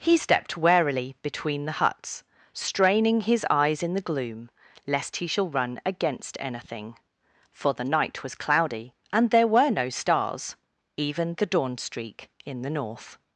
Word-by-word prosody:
He 335 0 +6
stepped 320 - +2
warily 145 -7 +3
between 145 0 -4
the 155 - -4
huts, - - -1 0.3
straining 220 +4 +3
his 230 +1 +1
eyes 150 +2 +3
in 170 +2 -2
the 195 - 0
gloom 120 - -5 0.4
lest 140 0 -2
he 175 - -4
shall 190 +2 0
run 125 -4 -2
against 180 -8 -3
anything, 115 -4 -8 0.6
for 140 - -1
the 125 - -6
night 150 +4 0
was 135 - -8
cloudy 145 -6 0 0.2
and 225 +2 +4
there 230 +1 +6
were 230 +6 +5
no 125 - 0
stars, 125 - -1 0.4
even 165 +3 -2
the 210 - 0
dawn 135 -10 -1
streak 115 -2 -9 0.2
in 130 -3 -8
the 135 - -5
north. 130 -8 -7
150 Hz, 155 wpm, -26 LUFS, 125-185 Hz, 0.6 s, He